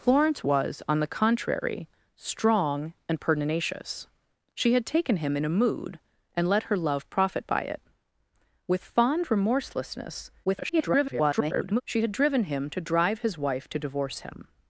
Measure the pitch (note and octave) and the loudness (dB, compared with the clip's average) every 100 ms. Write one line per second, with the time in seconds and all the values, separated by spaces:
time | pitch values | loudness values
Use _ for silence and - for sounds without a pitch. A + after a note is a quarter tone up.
0 | - C4+ D#4 D4 - C#3 C#3 - - D3+ | 4 4 4 0 2 2 0 -4 0 0
1 | D3+ - A3 A#3 - - - - E3 _ | 0 2 2 2 0 -2 -2 -4 -10 _
2 | _ _ - - A3 G#3+ D#3 C#3+ D#3 - | _ _ -10 0 2 4 2 0 -4 -10
3 | - D#3+ - D3+ D3 E3 - - - - | -4 -2 0 0 2 -2 -4 -8 -12 -14
4 | - _ _ _ _ - A#3+ B3 A#3+ D#4+ | -16 _ _ _ _ 0 2 2 2 0
5 | E4+ F3+ D3 C#3+ D3+ F3 A#3+ C3+ - D#3 | 2 0 0 0 0 2 2 0 -6 -10
6 | _ _ _ - F3 G#3 - G3 D#3+ C#3+ | _ _ _ -2 2 2 0 0 0 -2
7 | - - F#3+ - - - - - _ _ | -2 0 0 0 -2 -2 -2 -8 _ _
8 | _ _ _ _ _ _ - F#3 - - | _ _ _ _ _ _ -4 -2 0 2
9 | A#3+ D#4+ E4+ G#3 G3+ C4 - - - - | 2 2 0 0 2 0 -2 -8 -6 -10
10 | - - - _ F#3+ F#3+ - E4 E3+ C4+ | -10 -12 -16 _ -4 -4 0 0 2 0
11 | C4+ - D3+ - D3+ - - A3 - A3+ | 0 0 2 2 0 -2 -2 -4 -2 -2
12 | A3 G3+ C#4+ C4+ F3 C#3 C#3+ F#3+ D#3+ E3 | -2 0 2 2 0 -2 -2 -6 0 2
13 | F3+ G#3+ A3+ D#3+ C#3 C3+ - D3 C#3+ C#3+ | 2 0 -4 -2 -2 -2 -4 -4 -2 -2
14 | C3+ - - - - _ | -4 -6 -12 -14 -18 _